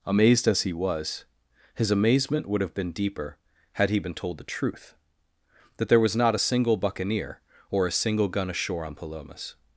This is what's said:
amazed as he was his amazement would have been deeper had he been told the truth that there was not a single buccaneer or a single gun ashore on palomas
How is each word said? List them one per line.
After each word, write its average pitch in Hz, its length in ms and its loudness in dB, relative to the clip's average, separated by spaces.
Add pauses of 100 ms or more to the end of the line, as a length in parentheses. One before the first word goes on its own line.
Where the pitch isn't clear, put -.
amazed 110 420 4
as 107 140 2
he 92 120 -4
was 82 520 -4 (500)
his 107 160 0
amazement 123 560 2
would 101 140 0
have 92 120 -4
been 90 180 -4
deeper 98 460 -6 (360)
had 101 160 2
he 104 100 0
been 87 140 -6
told 87 240 -6
the - 60 -16
truth - 520 -8 (800)
that 113 120 -4
there 117 100 8
was 110 160 2
not 113 200 2
a 107 40 -2
single 117 400 2
buccaneer 95 640 -4 (300)
or 95 140 2
a 87 60 -2
single 107 380 0
gun 92 200 -2
ashore 87 360 -4
on 78 100 -10
palomas 78 640 -12 (200)